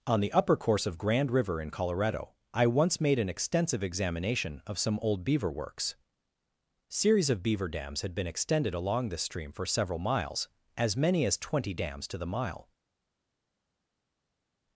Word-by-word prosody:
On 115 -3 +4
the 100 0 0
upper 180 -2 +5
course 105 -2 +2
of 90 -6 -4
Grand 115 - +2
River 105 -10 +1
in 80 - -7
Colorado, 90 +6 -2 0.2
I 120 +1 +5
once 150 +9 +4
made 140 -4 +3
an 105 -5 0
extensive 160 - 0
examination 90 - -2
of 105 -4 -6
some 105 +1 +2
old 105 -5 -1
beaver 145 +6 +1
works. - - -4 1.0
Series 205 -7 +4
of 110 -9 +1
beaver 105 -4 0
dams 75 -4 -5
had 90 -3 -6
been 95 -2 -2
extended 150 - 0
along 100 +8 -1
this 85 -4 -4
stream 80 -4 -4
for - - -6
several - - 0
miles, - - -1 0.3
as 115 -1 +1
many 165 +3 +3
as - - +3
twenty 125 - -3
dams 75 -5 -5
to - - -7
the - - -6
mile. - - -5
105 Hz, 165 wpm, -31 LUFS, 90-135 Hz, 1.0 s, upper